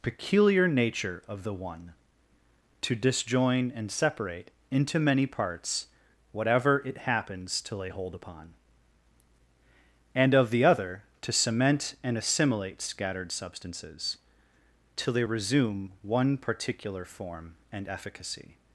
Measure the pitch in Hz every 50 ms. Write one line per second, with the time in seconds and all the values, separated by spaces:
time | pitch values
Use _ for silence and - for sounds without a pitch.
0 | - 120 - - - - 190 202 208 202 196 185 185 180 147 127 117 113 - -
1 | - 98 87 85 - - 104 98 90 110 101 90 92 90 82 80 85 85 85 _
2 | _ _ _ _ _ _ _ _ _ _ _ _ _ _ _ _ - - 123 110
3 | 110 131 123 - - 117 123 127 131 127 127 127 127 123 - 117 110 101 - -
4 | 156 151 - - 107 92 85 90 87 - _ _ _ _ 131 135 147 139 - 165
5 | 156 147 135 135 135 127 - - 107 90 85 82 - - - - - _ _ _
6 | _ _ _ _ _ _ - 104 107 110 117 127 117 143 139 139 - - - -
7 | - 131 120 110 - - 98 92 92 92 - - - - 113 98 95 92 85 98
8 | 92 92 85 87 - - 87 78 76 85 82 _ _ _ _ _ _ _ _ _
9 | _ _ _ _ _ _ _ _ _ _ _ _ _ _ _ _ _ _ _ _
10 | _ _ _ 127 131 131 135 135 127 107 117 117 127 170 180 - 98 90 90 101
11 | - _ _ _ - - 113 - - 120 113 117 127 139 147 147 - - - _
12 | - 127 117 110 - - - - 156 139 117 104 95 95 - - - - - -
13 | 101 95 95 92 92 87 - - 95 87 - - - 87 87 - - 80 80 -
14 | - - - _ _ _ _ _ _ _ _ _ _ _ _ _ _ _ _ -
15 | - 139 117 120 120 107 113 113 98 98 127 147 127 110 101 98 98 95 95 -
16 | - 101 113 127 127 135 139 131 - - 110 - - - 104 - - 104 95 92
17 | 90 - - - 104 90 85 80 80 85 82 _ _ _ - 101 98 95 95 -
18 | - 98 - - - - - - - - - _ _ _